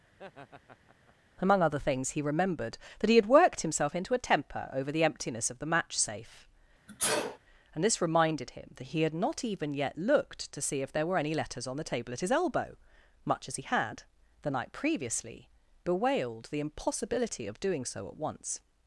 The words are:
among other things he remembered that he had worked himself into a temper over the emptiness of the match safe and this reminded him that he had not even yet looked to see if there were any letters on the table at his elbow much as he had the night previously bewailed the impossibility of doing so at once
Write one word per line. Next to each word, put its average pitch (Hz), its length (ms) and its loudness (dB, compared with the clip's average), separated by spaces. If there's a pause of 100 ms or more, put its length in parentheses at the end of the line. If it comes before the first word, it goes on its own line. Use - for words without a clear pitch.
(1400)
among 190 220 6
other 151 160 4
things 131 320 0
he 151 100 -2
remembered 147 560 0 (220)
that 208 100 2
he 226 60 10
had 214 120 10
worked 302 340 8
himself 151 340 0
into 180 180 -2
a 247 60 0
temper 139 540 0
over 135 180 -2
the 160 120 2
emptiness 151 460 0
of 120 100 -8
the 147 60 -8
match 165 320 -2
safe - 520 -6 (1200)
and 156 100 -2
this - 160 2
reminded 160 520 2
him - 240 -16
that 131 120 -14
he 156 140 0
had 156 100 2
not 214 320 -2
even 165 300 -4
yet 139 240 -2
looked - 560 0
to 147 80 -8
see 143 180 -2
if 135 100 -4
there 156 160 0
were 180 120 0
any 151 160 -2
letters 127 340 -4
on 131 80 -6
the 151 80 -6
table 123 300 -6
at - 80 -6
his 185 100 0
elbow 269 460 0 (480)
much 139 200 -2
as 135 100 -8
he 135 60 -10
had 135 420 -2 (360)
the 151 100 -4
night 131 220 -4
previously 151 760 -4 (340)
bewailed 180 640 0
the 147 120 -2
impossibility 220 840 -4
of 208 140 -10
doing 170 240 -2
so 101 240 -8
at - 80 -14
once - 440 -8 (260)